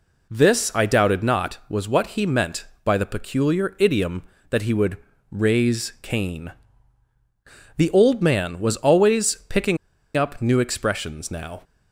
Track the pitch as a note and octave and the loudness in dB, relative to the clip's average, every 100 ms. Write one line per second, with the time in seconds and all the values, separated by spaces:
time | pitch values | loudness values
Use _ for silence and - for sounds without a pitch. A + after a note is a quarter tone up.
0 | _ _ _ A2 D#3+ A#3 - A#2 A2 A#2 | _ _ _ 4 4 4 -2 -2 2 4
1 | G#2 F#2+ A2+ A2 F#2 - - G#2 G2 C#3 | 4 2 0 -2 -4 -10 -8 -8 -2 -2
2 | A3 - G3+ B2+ E2+ - - _ - G2+ | -2 -4 -2 0 -2 -6 -16 _ -2 -2
3 | G2 G#2 - C3 C#3+ F3 G3 - G3 A#2+ | -2 -6 -6 -2 0 0 -4 0 0 2
4 | F2 F2+ - _ _ A#2 A2 G#2+ G2+ F#2+ | -2 -6 -12 _ _ -4 -2 0 0 -4
5 | _ _ _ G2+ G#2+ A#2 A#2+ A2+ - - | _ _ _ -2 2 2 2 -2 -8 -14
6 | - A#2 F#2+ E2 E2 - _ _ _ _ | -8 -4 -4 -8 -14 -18 _ _ _ _
7 | _ _ _ _ _ - - - E3+ F#3 | _ _ _ _ _ -20 -16 -2 2 6
8 | A#3+ A#3 E3 A2+ F2+ F2 A2+ A2 C#3 F3 | 4 4 2 2 -2 -2 -2 0 4 6
9 | G#3 A3+ G#3 - - G3 G3+ E3+ _ _ | 4 2 -2 -6 -4 -2 0 -4 _ _
10 | _ C#3+ C#3+ - A#2 B2+ B2 - A2 G2 | _ -2 -2 -2 0 2 0 -2 -4 -4
11 | E2 D#2 - E2+ D#2+ F2+ _ _ _ | -8 -12 -12 -12 -12 -16 _ _ _